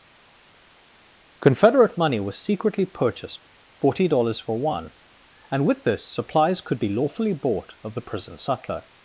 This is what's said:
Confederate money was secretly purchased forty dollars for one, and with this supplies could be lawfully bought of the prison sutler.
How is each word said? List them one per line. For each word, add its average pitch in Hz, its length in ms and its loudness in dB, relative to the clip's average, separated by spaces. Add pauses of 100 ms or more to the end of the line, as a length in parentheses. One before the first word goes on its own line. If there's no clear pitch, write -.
(1400)
Confederate 214 560 6
money 147 220 0
was 98 180 -4
secretly 202 480 0
purchased - 560 -4 (360)
forty 147 300 2
dollars 117 320 0
for 113 180 -6
one, 90 340 -6 (600)
and 139 140 0
with 262 180 0
this - 260 -2
supplies 160 520 0
could - 180 -4
be 110 100 -2
lawfully 156 440 -2
bought 123 400 -4 (100)
of 110 100 -10
the 120 80 -6
prison 92 360 -10
sutler. 101 480 -6 (180)